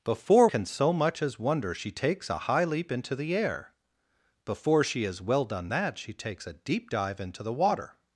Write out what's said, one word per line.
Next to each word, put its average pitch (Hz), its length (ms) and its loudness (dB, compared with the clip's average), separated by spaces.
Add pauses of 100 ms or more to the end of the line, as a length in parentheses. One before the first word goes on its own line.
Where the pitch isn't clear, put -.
Before 214 440 6
can 110 200 2
so 147 260 2
much 160 300 0
as 120 160 -2
wonder, 113 380 0
she 107 160 -8
takes - 380 -2
a 78 100 -2
high 151 240 2
leap 165 280 -2
into 123 240 -4
the 151 200 -4
air. 170 400 -4 (680)
Before 151 400 2
she 120 200 -2
has 92 180 -4
well 123 240 0
done 95 240 -6
that, 156 300 -4
she - 140 -12
takes - 340 -10
a 85 60 -10
deep 220 360 -4
dive 101 300 -2
into 95 240 -8
the 110 100 -4
water. 170 440 -2 (180)